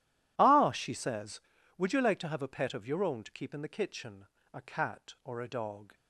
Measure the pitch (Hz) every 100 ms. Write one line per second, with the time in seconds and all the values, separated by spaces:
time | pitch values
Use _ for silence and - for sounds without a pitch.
0 | _ _ _ - 226 294 185 - - 117
1 | 143 110 107 - _ _ _ - 190 277
2 | 240 180 156 151 135 - 131 123 107 160
3 | 196 120 101 - 139 143 147 - 196 -
4 | 117 98 98 _ _ 135 - - 139 101
5 | - - - 120 120 127 107 101 101 _